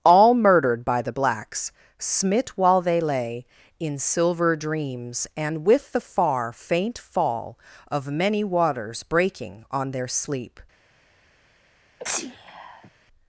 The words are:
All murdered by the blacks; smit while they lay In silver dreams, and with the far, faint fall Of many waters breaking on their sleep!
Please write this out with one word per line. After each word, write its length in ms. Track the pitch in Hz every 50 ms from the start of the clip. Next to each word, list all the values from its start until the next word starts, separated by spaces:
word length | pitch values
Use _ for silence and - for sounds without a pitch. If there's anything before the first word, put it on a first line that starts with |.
| _
All 300 | 170 175 190 214 233 247
murdered 500 | 240 220 202 185 165 139 127 120 117 120
by 200 | 135 123 123 117
the 80 | 131
blacks; 600 | 113 135 135 127 117 110 104 _ - - - - _ _ - _ _ _
smit 580 | - - - - 196 190 196 233 269 - -
while 240 | - 185 180 185 185
they 180 | 175 175 170 170
lay 460 | 165 151 139 131 120 117 120 120 123 _ _ _ _ _ _ _
In 180 | 165 156 143
silver 580 | 139 - - - 175 170 175 175 165 170 165 165
dreams, 720 | 151 156 156 156 156 151 135 127 123 120 120 120 - - - _
and 300 | 156 156 151 160 160 151
with 260 | 196 233 285 - -
the 80 | - 247
far, 540 | - - - - 180 156 135 127 117 113 113
faint 440 | - - - 175 170 190 233 240
fall 600 | - - _ _ 185 165 135 117 110 104 98 113 _ _ - - - - _
Of 180 | - 143 131 143
many 320 | 143 156 180 208 214 208
waters 640 | 214 196 180 175 170 160 135 127 107 107 117 - -
breaking 600 | _ 151 170 185 196 - - 117 95 92 107 113 _
on 220 | - 135 131 135
their 160 | 131 131 127
sleep! 540 | 127 - - - - 143 127 117 - _ - - _ _ _ _ _ _ _ _ _ _ _ _ _ _ _ _ _ _ _ _ _ _ _ _ _ _ _ - - - - - 262 - - - - - - - - - - - - _ _ _ _ _ _ _